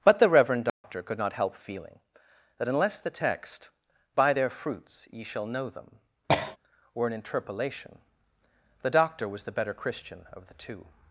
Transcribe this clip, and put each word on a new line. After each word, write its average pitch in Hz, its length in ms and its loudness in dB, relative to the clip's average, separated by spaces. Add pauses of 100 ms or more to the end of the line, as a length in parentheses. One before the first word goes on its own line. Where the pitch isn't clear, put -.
But 214 140 8
the 214 120 6
Reverend 127 360 6
Doctor - 380 -6
could 107 160 -6
not 101 140 -2
help 98 220 -2
feeling, - 440 -14 (580)
that, 120 100 -2
unless 151 300 0
the - 140 -6
text, - 580 -6 (460)
"By 139 180 4
their 131 180 2
fruits - 640 -10
ye 113 140 -14
shall 107 200 -6
know 123 240 -6
them," - 300 -16 (920)
were 120 140 0
an 117 80 -4
interpolation, 110 880 -6 (840)
the 131 80 0
Doctor 160 360 2
was 101 180 -8
the 98 120 -8
better 104 160 -2
Christian - 600 -8
of 92 100 -18
the - 100 -20
two. - 340 -14 (220)